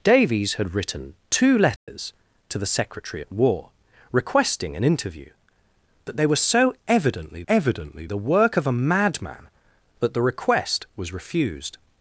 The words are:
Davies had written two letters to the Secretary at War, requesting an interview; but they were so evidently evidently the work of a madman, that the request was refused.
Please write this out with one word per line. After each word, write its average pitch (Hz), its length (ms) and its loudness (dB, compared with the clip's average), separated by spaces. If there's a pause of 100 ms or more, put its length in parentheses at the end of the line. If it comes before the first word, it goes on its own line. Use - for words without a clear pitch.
Davies 143 500 4
had 95 200 -4
written 73 400 -6 (160)
two 262 280 4
letters - 560 -2 (360)
to - 80 -8
the 98 80 -4
Secretary - 560 -6
at 73 140 -12
War, 104 380 0 (420)
requesting 95 640 0
an 104 80 0
interview; 87 460 -2 (760)
but - 100 -10
they 151 100 2
were 147 120 4
so 254 400 2 (100)
evidently 90 600 0
evidently 98 600 0
the 101 180 -6
work 196 340 2
of 143 100 0
a 131 40 2
madman, 147 760 -2 (540)
that 120 120 0
the 120 80 0
request - 640 0 (100)
was 85 160 -8
refused. 92 680 -6 (220)